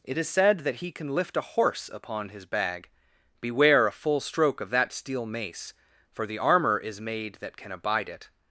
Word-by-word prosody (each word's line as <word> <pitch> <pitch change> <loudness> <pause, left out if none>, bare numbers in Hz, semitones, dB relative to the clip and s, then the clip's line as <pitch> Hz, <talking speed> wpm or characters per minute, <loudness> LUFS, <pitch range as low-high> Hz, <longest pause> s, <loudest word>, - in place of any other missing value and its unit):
"It 130 - -6
is 165 -1 -1
said 190 +3 +4
that 145 - -2
he 175 0 -8
can 145 -5 -8
lift 180 +4 -2
a - - +2
horse - - 0
upon 105 -2 -8
his 100 -1 -15
bag. 90 0 -3 0.5
Beware 130 +2 +6
a 105 - +1
full 150 -2 -1
stroke 150 0 +1
of - - -8
that 125 0 +3
steel 130 -3 -6
mace, 110 -5 -7 0.4
for 110 - -5
the 110 0 -7
armor 160 -11 +4
is 105 -2 -9
made 110 -2 -6
that - - -11
can - - -14
abide - - -2
it. - - -14
125 Hz, 205 wpm, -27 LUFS, 110-150 Hz, 0.5 s, Beware